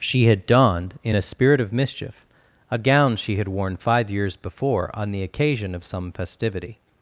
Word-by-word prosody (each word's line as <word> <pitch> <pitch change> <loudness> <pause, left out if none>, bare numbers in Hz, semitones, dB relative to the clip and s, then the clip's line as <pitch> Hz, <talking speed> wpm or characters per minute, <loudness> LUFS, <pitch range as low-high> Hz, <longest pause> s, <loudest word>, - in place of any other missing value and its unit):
She 125 -3 +3
had 105 -5 +4
donned, 100 -8 +4
in 110 -2 0
a 105 - +3
spirit 130 +8 +3
of 115 -2 -3
mischief, 130 +1 -4 0.5
a 120 - -1
gown 135 0 +4
she 105 0 -3
had 105 -2 -2
worn 95 -1 -4
five 115 +1 +1
years 100 -2 -3
before 105 +8 -3
on 105 -1 -5
the 100 -1 -5
occasion 110 -2 -2
of 90 0 -10
some 90 -1 -6
festivity. 95 +2 -6
105 Hz, 190 wpm, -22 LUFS, 95-120 Hz, 0.5 s, had